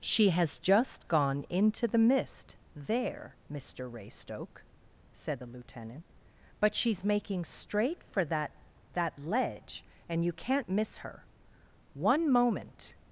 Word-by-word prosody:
"She 210 -3 +6
has 170 -4 +2
just 205 +7 +2
gone 140 -3 +2
into 215 +6 +2
the 230 +1 +2
mist 250 +4 +2 0.2
there, 245 - -3
Mister 135 -3 -8
Raystoke," 115 -4 -10 0.5
said - - -6
the 125 - -10
lieutenant; 120 +4 -13 0.5
"but 210 0 +3
she's 215 -6 +3
making 205 -4 0
straight 235 - -2
for 190 - 0
that 150 -1 -2 0.4
that 170 -4 -1
ledge, 195 - -3 0.2
and 170 0 0
you 175 - +1
can't 265 - -1
miss 215 +3 0
her. - - -12 0.7
One 310 -2 +3
moment. 245 -2 +1
190 Hz, 130 wpm, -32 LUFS, 150-230 Hz, 0.7 s, She